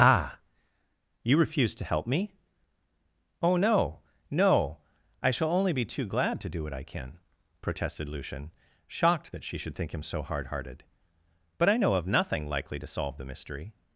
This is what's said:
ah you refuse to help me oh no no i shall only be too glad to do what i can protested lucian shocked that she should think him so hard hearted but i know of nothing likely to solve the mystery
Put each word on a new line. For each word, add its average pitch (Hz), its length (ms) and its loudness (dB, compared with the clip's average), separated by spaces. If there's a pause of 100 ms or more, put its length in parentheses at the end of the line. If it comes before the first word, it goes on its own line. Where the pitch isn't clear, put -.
ah 104 360 6 (800)
you 131 160 4
refuse 151 380 2
to - 100 -4
help 78 240 0
me 165 260 0 (1080)
oh 180 140 4
no 175 460 2 (280)
no 143 480 4 (420)
i 131 120 2
shall 160 180 0
only 185 220 2
be 127 120 0
too 120 220 -4
glad 135 320 0
to 90 100 -6
do 80 140 -4
what 76 100 -4
i 67 120 -6
can 71 340 -10 (420)
protested 80 480 -4
lucian 71 440 -8 (340)
shocked - 460 0
that - 120 -10
she - 140 -8
should 78 180 -6
think 82 200 -4
him 78 80 -6
so - 180 -4
hard 73 280 -4
hearted 65 360 -8 (720)
but 175 140 4
i 226 80 2
know 151 160 4
of 87 120 0
nothing 98 400 0
likely 73 320 -4
to 67 80 -8
solve 71 300 -4
the 71 80 -10
mystery 71 480 -10 (220)